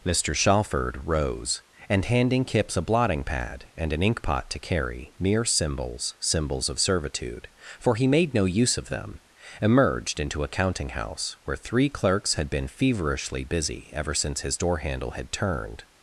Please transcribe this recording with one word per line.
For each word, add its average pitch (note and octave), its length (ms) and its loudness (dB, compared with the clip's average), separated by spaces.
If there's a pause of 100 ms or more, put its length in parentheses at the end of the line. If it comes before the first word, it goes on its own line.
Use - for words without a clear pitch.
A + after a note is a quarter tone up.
Mister E2+ 300 0
Shalford D2 680 2
rose, C2+ 580 -2 (260)
and G2 180 2
handing B2 380 4
Kipps - 320 0
a F#2+ 60 2
blotting G2+ 420 2
pad B1 420 -6 (120)
and D#2 160 -2
an D#2 80 0
inkpot F#2 480 0
to - 100 -8
carry C2 600 -4
mere G#2 260 2
symbols C2 760 -2
symbols C#2 500 0
of C2+ 100 -6
servitude, C#2+ 720 -2 (300)
for B2 160 2
he A#2+ 140 2
made D3+ 260 4
no G#2 120 4
use G2+ 320 4
of - 120 -10
them - 300 -8 (420)
emerged G#2+ 580 4
into D2 240 -2
a C#2+ 40 -2
counting F#2 420 -2
house - 540 -6
where C2+ 140 -4
three C3 320 2
clerks G2+ 460 2
had D2 140 -2
been C2+ 180 -2
feverishly D#2 760 0
busy D2 500 -2
ever D2+ 200 -4
since C#2+ 280 -2
his C#2 160 -4
door F2 200 2
handle C2 340 -4
had - 220 -8
turned. A#1 500 -4 (200)